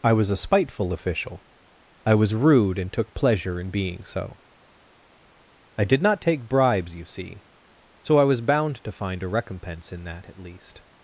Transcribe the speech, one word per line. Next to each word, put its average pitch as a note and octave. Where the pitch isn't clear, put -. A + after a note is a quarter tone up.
I A#2
was G#2+
a G2+
spiteful G2+
official. -
I A2
was G#2+
rude A2
and F#2
took -
pleasure F#2+
in F#2
being F#2
so. -
I G#2+
did C3
not G3+
take C#3
bribes, A2
you E2+
see, -
so D3+
I C#3+
was C#3
bound C#3+
to G#2+
find F#2
a F#2
recompense F2+
in F2
that, F2
at -
least. F2+